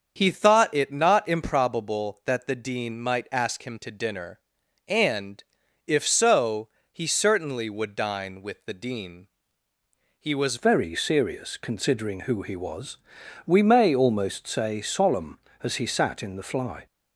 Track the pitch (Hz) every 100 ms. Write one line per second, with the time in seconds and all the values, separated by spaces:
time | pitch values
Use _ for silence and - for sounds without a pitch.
0 | _ - 190 - 208 220 226 147 135 143
1 | 165 202 185 170 - 143 127 120 107 107
2 | 104 - - 127 - 127 120 123 117 113
3 | 120 123 - 127 120 - - 113 - 104
4 | 113 98 87 - _ _ _ _ _ 214
5 | 185 107 98 101 _ _ _ _ - 151
6 | - - 233 185 117 110 110 _ _ -
7 | 165 - 208 214 151 127 110 104 107 101
8 | 107 101 95 95 101 95 - 95 120 123
9 | 92 87 98 _ _ _ _ _ _ _
10 | _ _ 151 139 139 120 226 196 85 82
11 | - 151 110 - - - - 110 - 120
12 | 107 95 - 107 95 92 87 80 139 -
13 | _ - - - - 185 208 247 208 131
14 | 131 104 98 - - - 110 107 - -
15 | 190 107 78 - _ _ 123 - 117 -
16 | 143 - 104 95 - 135 123 73 - _
17 | _